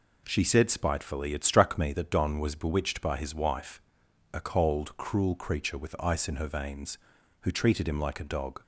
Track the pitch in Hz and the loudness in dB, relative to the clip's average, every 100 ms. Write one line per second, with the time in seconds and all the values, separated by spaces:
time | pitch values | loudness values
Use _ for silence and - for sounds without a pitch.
0 | _ _ - - 90 117 117 - 78 71 | _ _ -2 0 4 6 4 2 -2 -2
1 | - 69 73 73 - 113 95 - 76 73 | -4 -6 -4 -2 4 6 6 4 0 0
2 | 82 87 76 73 76 76 82 92 - - | 0 2 2 0 -2 -2 0 0 0 -4
3 | 80 69 76 78 76 64 - - _ _ | -2 -2 -4 -2 -2 -2 -8 -18 _ _
4 | _ _ _ 82 - 92 80 76 76 - | _ _ _ -10 0 2 4 2 -4 -10
5 | - 104 95 85 - 78 - 69 76 - | -2 0 0 -2 -2 -4 -4 -8 -10 -4
6 | 85 82 - 73 76 73 71 71 71 - | -2 -2 -2 -4 -4 -4 -6 -8 -12 -14
7 | _ _ _ _ - - 117 - 80 73 | _ _ _ _ -4 2 2 4 0 -2
8 | 73 - 71 73 67 - | -4 -6 -6 -4 -6 -10